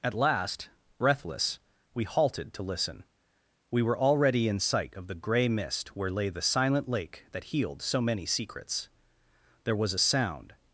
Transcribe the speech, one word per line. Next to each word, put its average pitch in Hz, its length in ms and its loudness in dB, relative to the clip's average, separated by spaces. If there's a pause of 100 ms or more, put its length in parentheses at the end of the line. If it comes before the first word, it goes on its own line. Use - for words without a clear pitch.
At 123 120 -2
last, 113 540 0 (280)
breathless, 120 640 0 (340)
we 117 120 0
halted - 500 0
to 101 80 -8
listen. 92 400 -6 (680)
We 120 140 4
were 117 140 2
already 131 500 4
in 101 120 2
sight 92 360 0
of 92 100 -10
the 92 80 -8
gray 113 340 2
mist 107 480 -2
where 98 140 -2
lay 101 200 0
the 85 120 -6
silent 135 480 2
lake 104 440 -4
that - 120 -8
healed 87 380 -2
so - 180 0
many 117 240 0
secrets. - 640 -6 (760)
There 113 120 2
was 104 180 0
a 92 60 -2
sound. 87 560 0 (200)